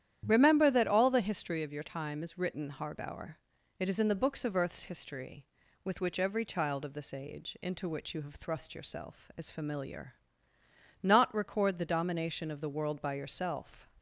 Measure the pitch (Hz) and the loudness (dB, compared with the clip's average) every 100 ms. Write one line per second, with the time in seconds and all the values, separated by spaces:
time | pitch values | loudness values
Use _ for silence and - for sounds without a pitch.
0 | _ _ 208 226 294 302 302 247 220 208 | _ _ 4 8 8 8 6 6 6 6
1 | 254 247 196 202 - 160 151 147 - 170 | 6 6 2 -2 -2 -4 -4 -6 -6 -6
2 | 151 147 170 - 180 - 143 139 151 - | -4 -4 -6 -2 -4 -2 -8 -6 -8 -6
3 | - - - 156 _ _ _ _ 185 185 | -8 -8 -10 -12 _ _ _ _ -2 2
4 | 214 196 269 - 240 185 175 - - 175 | 2 2 0 0 0 0 0 -4 -10 -10
5 | - 135 131 - _ _ _ _ 185 180 | -10 -10 -12 -14 _ _ _ _ -6 -2
6 | 180 - 190 214 226 - 147 139 143 143 | -2 0 0 0 -2 0 0 0 -4 -6
7 | - 135 139 151 160 - 180 180 180 160 | -8 -8 -8 -10 -12 -8 -6 -4 -4 -4
8 | - 160 143 - - 160 - - 143 - | -6 -8 -8 -10 -6 -6 -6 -10 -8 -8
9 | - - - - 160 - 151 147 135 - | -10 -14 -16 -12 -10 -6 -6 -6 -6 -10
10 | 127 _ _ _ _ _ _ _ - _ | -12 _ _ _ _ _ _ _ -20 _
11 | 185 214 254 214 202 214 196 175 170 165 | 4 6 6 0 -2 0 0 0 -2 0
12 | 175 170 165 - 160 147 151 143 151 147 | 0 -2 -2 -4 -6 -4 -4 -2 -2 -2
13 | 143 139 139 - 185 139 - - - - | -4 -4 -2 -2 0 -4 -8 -20 -20 -20